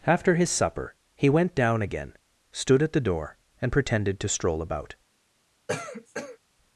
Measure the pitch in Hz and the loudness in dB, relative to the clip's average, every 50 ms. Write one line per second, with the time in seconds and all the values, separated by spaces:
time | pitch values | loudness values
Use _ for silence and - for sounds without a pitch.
0 | - - 165 175 - 196 175 165 180 - - - 98 82 - - 64 - - _ | 2 2 0 2 4 2 2 2 2 0 2 0 0 0 -2 -6 -10 -10 -12 _
1 | _ _ _ - - 139 139 160 180 180 - 139 123 113 117 110 104 92 - 76 | _ _ _ 2 2 4 4 4 2 2 0 0 0 2 2 0 -2 -4 -4 -8
2 | 71 64 - _ _ _ _ _ _ _ - - - - 131 131 156 151 - 165 | -8 -10 -16 _ _ _ _ _ _ _ -10 -8 4 4 4 4 4 2 0 0
3 | 123 101 87 80 76 - - _ _ _ _ _ - 123 - 147 127 - 113 107 | 0 0 -2 -2 -4 -8 -14 _ _ _ _ _ -4 0 0 0 0 0 -2 0
4 | 101 101 95 - - 101 - - - 92 80 80 82 - 82 73 71 - - _ | 0 -2 -4 -4 -4 -4 -4 0 0 -2 -2 -2 -4 -6 -6 -8 -8 -12 -18 _
5 | _ _ _ _ _ _ _ _ _ _ _ _ _ - - - - 605 508 - | _ _ _ _ _ _ _ _ _ _ _ _ _ -8 -8 -8 -8 -12 -14 -16
6 | - _ _ - - - 466 _ _ _ _ _ _ _ _ | -18 _ _ -12 -12 -12 -16 _ _ _ _ _ _ _ _